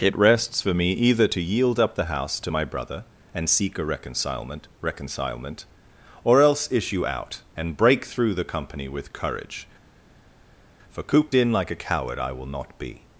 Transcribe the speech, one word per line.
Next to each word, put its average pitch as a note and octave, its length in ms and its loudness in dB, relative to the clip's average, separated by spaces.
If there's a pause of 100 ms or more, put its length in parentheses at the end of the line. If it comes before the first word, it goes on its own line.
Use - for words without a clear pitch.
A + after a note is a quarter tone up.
It F#2+ 160 2
rests A2 460 4
for F#2+ 100 0
me F2 200 2
either A#2 340 4
to F#2+ 140 -2
yield A#2 380 0
up A2+ 140 2
the E2+ 120 -2
house C#2+ 340 -4
to - 100 -6
my D#2 180 0
brother C#2 400 -8 (300)
and E2+ 160 -2
seek G2 300 -2
a D#2+ 40 -2
reconcilement C2+ 840 -6 (120)
reconcilement, C2+ 840 -8 (580)
or B2 180 6
else D3 300 4
issue G#2 340 0
out, A#1 380 -6 (140)
and E2 200 -4
break B2 280 6
through A2+ 300 0
the F2 100 -2
company C#2+ 420 -6
with C#2 260 -8
courage, - 560 -8 (1200)
for - 140 -10
cooped D3+ 320 2
in A#2+ 180 4
like G2 180 0
a E2+ 140 -6
coward C2 340 -2
I C2 140 -4
will C2 140 -10
not C2+ 320 -10
be. A#1+ 300 -12 (120)